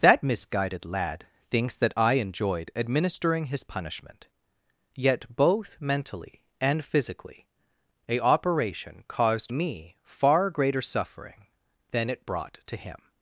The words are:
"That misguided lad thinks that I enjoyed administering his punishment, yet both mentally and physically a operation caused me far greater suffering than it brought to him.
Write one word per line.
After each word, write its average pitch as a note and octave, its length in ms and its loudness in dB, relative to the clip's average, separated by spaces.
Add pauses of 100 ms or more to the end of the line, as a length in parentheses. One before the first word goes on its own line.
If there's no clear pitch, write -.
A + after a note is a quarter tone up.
"That - 220 6
misguided G2 600 0
lad F2 400 -4 (240)
thinks A#2+ 280 0
that A2+ 180 0
I A2+ 180 4
enjoyed G2 640 -2
administering D#3+ 720 0
his C3+ 180 -6
punishment, - 640 -12 (680)
yet B2+ 400 -2
both F#3 440 2
mentally C#3 640 -6 (180)
and D3 240 0
physically - 640 -4 (640)
a A#2+ 100 0
operation B2+ 880 0
caused A2+ 460 0
me A#2+ 540 -6
far E3 460 2
greater C3+ 320 0
suffering - 640 -4 (420)
than A#2 200 -2
it B2+ 160 -8
brought E2+ 400 -6
to - 100 -6
him. - 200 -12 (260)